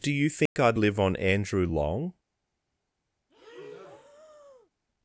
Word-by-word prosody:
"Do 145 - -1
you 145 +2 +1
think 155 0 -2
I'd 115 -1 +4
live 105 -1 +2
on 95 -2 +1
Andrew 95 -1 0
long?" 80 - -3
105 Hz, 95 wpm, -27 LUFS, 95-145 Hz, -, I'd